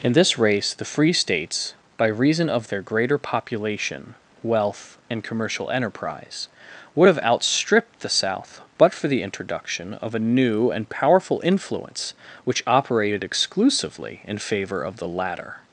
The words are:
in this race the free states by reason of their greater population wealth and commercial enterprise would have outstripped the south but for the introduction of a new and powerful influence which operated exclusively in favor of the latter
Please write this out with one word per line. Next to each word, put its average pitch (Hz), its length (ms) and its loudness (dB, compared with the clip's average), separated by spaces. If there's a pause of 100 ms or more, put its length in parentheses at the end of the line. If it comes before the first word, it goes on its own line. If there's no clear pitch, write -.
in 123 100 2
this 170 260 4
race 104 380 2
the 107 80 -8
free 156 280 2
states - 600 -2 (220)
by 113 120 2
reason 151 420 2
of 113 200 -2
their 101 120 -4
greater 120 380 0
population 107 960 -6 (260)
wealth 107 460 0 (240)
and 113 120 -4
commercial - 460 -4
enterprise 95 760 -6 (480)
would 170 120 8
have 180 200 6
outstripped - 760 0
the - 80 -8
south - 520 -4 (180)
but 175 140 8
for - 160 -4
the 120 140 2
introduction 90 760 -8
of 113 140 -6
a 110 60 0
new 117 500 4
and 107 180 -6
powerful 156 540 2
influence - 720 -4 (300)
which - 200 -2
operated 107 600 2
exclusively - 1000 -2
in 104 140 -6
favor 98 440 -2
of 98 160 -8
the 87 100 -6
latter 90 500 -6 (140)